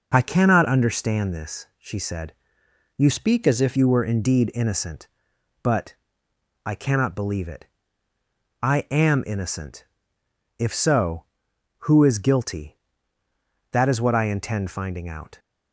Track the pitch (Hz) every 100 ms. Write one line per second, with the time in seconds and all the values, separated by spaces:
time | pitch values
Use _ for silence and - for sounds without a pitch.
0 | _ 127 - 180 190 180 135 131 117 -
1 | 113 107 98 82 78 - - _ - 104
2 | - 85 80 _ _ _ _ _ _ -
3 | 143 - 220 233 160 117 131 135 131 123
4 | 110 117 107 127 113 120 113 98 87 78
5 | - _ _ _ _ _ 123 107 - _
6 | _ _ _ _ _ _ - 101 - 135
7 | 120 95 101 101 82 73 - _ _ _
8 | _ _ _ _ _ _ 127 143 - 143
9 | 160 143 - 101 90 - 71 - _ _
10 | _ _ _ _ _ _ 117 - 165 139
11 | 87 82 _ _ _ _ _ _ - 151
12 | 147 110 113 135 - 85 73 _ _ _
13 | _ _ _ _ _ _ _ 120 131 117
14 | 123 117 107 101 - 110 95 - 95 90
15 | 85 80 76 - _ _ _